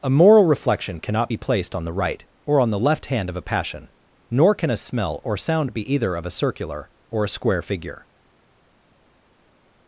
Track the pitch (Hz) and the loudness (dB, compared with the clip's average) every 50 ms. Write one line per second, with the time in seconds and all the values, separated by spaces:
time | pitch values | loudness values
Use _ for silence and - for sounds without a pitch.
0 | - 135 131 147 175 202 220 220 190 165 147 - - 127 107 - - - 90 80 | 0 2 4 6 8 8 8 8 6 4 2 2 2 0 0 0 -2 -8 -8 -8
1 | - - 104 110 120 - 110 - - - 127 101 85 - - 90 82 82 85 95 | -4 -2 0 0 0 -2 -4 -6 -2 -2 0 0 0 -2 -4 -4 -6 -4 -2 -2
2 | 92 82 78 - - _ _ _ _ - 147 143 123 113 107 98 110 143 156 - | -2 -2 -4 -6 -12 _ _ _ _ 0 2 2 2 2 0 0 0 0 0 -2
3 | - - 135 110 95 90 85 87 - - 107 95 87 - - 73 65 - _ _ | -4 -4 -4 -2 -2 -4 -6 -8 -6 -4 -4 -4 -4 -4 -10 -14 -16 -20 _ _
4 | _ _ _ _ _ _ 117 127 151 202 208 - - 147 117 - - - - 120 | _ _ _ _ _ _ 2 4 4 4 4 2 0 -2 0 -2 -2 -2 -2 -2
5 | 98 82 78 - - 123 107 98 - - 160 160 147 123 104 117 101 120 139 139 | -2 -4 -4 -6 -6 -6 -4 -2 -2 -2 0 0 -2 -2 -4 -6 -2 -2 0 0
6 | 120 95 87 82 82 87 - - 143 131 - - 98 78 73 73 - _ _ _ | 0 0 -2 -2 -4 -4 -2 -2 -2 -2 -2 -4 -8 -8 -8 -10 -10 _ _ _
7 | _ _ 113 110 104 98 - - - 117 95 87 - - 104 85 80 78 - - | _ _ -2 -2 -2 -2 -4 -2 0 0 0 0 -2 -4 -6 -6 -6 -12 -12 -14
8 | - _ _ _ _ _ _ _ _ _ _ _ _ _ _ _ _ _ _ _ | -20 _ _ _ _ _ _ _ _ _ _ _ _ _ _ _ _ _ _ _
9 | _ _ _ _ _ _ _ _ _ _ _ _ _ _ _ _ _ | _ _ _ _ _ _ _ _ _ _ _ _ _ _ _ _ _